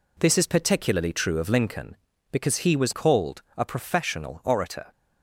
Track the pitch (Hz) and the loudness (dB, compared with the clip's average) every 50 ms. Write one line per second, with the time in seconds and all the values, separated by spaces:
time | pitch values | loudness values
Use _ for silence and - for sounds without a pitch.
0 | _ _ _ - - 165 - 185 170 - - 165 - - 208 - - - 101 87 | _ _ _ 0 2 2 4 2 2 2 2 0 2 2 0 2 2 0 0 2
1 | 82 85 82 - - 95 82 80 82 92 113 123 117 104 - - 62 52 - _ | 0 0 -2 -2 -2 0 0 0 0 2 2 2 2 0 -4 -10 -12 -12 -18 _
2 | _ _ _ _ _ _ - 143 - 147 - - - 180 156 139 131 120 - - | _ _ _ _ _ _ -6 -2 -2 -2 -2 2 2 2 2 4 2 -2 -2 0
3 | - 160 147 107 82 71 67 - _ _ _ - 123 - - 117 - - - 175 | 2 4 4 4 2 -2 -8 -12 _ _ _ -6 -6 -4 -6 -10 -6 -2 -2 -2
4 | - - - 82 76 64 71 85 _ - 127 104 90 - - - - - _ _ | -2 -2 -6 -6 -8 -10 -12 -6 _ 0 0 0 0 -4 -6 -12 -12 -14 _ _
5 | _ _ _ _ | _ _ _ _